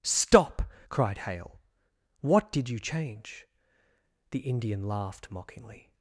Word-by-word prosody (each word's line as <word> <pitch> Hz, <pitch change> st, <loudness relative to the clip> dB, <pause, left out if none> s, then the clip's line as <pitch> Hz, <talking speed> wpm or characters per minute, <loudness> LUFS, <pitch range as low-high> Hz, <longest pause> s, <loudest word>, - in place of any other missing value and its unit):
"Stop!" -, -, +6 dB, 0.3 s
cried 100 Hz, 0 st, -1 dB
Hale. 90 Hz, -3 st, -10 dB, 0.6 s
"What 210 Hz, +8 st, +4 dB
did 140 Hz, -5 st, -1 dB
you 120 Hz, -2 st, -5 dB
change?" 120 Hz, -4 st, -7 dB, 0.8 s
The 135 Hz, -, -5 dB
Indian 115 Hz, -7 st, -4 dB
laughed 100 Hz, -1 st, -7 dB
mockingly. 90 Hz, -1 st, -16 dB
110 Hz, 110 wpm, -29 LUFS, 100-140 Hz, 0.8 s, Stop